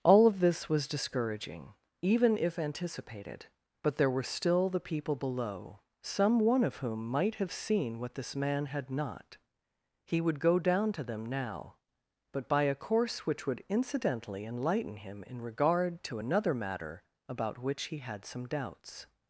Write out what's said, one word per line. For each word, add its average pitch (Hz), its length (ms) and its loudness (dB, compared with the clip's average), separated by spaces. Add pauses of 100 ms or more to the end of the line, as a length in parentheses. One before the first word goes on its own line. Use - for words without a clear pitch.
All 208 220 10
of 202 140 4
this 175 280 2
was 151 200 0
discouraging, 107 840 -6 (280)
even 226 340 6
if 170 220 -2
anticipated; 147 880 -6 (380)
but 147 140 2
there 139 120 4
were 127 280 -2
still 180 300 4
the 180 120 -2
people 151 360 -2
below, 117 600 -4 (240)
some 226 380 4
one 233 240 4
of 143 140 0
whom 113 300 -4
might 147 280 0
have 185 160 -4
seen 127 480 -2
what 120 160 -6
this - 200 -8
man 143 300 0
had 135 260 -6
not. 131 460 -4 (680)
He 165 160 0
would 160 180 0
go 170 180 4
down 185 360 2
to 135 100 -6
them 110 220 -4
now, 117 500 -6 (560)
but 135 160 -4
by 147 140 4
a 139 140 4
course - 500 -2
which - 200 -2
would 127 220 -2
incidentally 151 760 -2
enlighten 120 540 -2
him 101 260 -12
in 123 180 -10
regard 170 640 0
to 110 160 -6
another 160 360 2
matter 95 480 -4 (240)
about 113 320 -4
which 135 260 -4
he 151 160 -8
had 117 260 -10
some 123 200 -8
doubts. - 600 -8 (240)